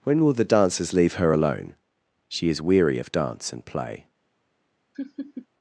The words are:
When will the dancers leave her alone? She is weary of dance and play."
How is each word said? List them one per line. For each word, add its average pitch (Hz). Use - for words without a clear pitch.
When 151
will 147
the 117
dancers 92
leave 87
her 85
alone? 69
She -
is 76
weary 80
of 62
dance 67
and 60
play." 58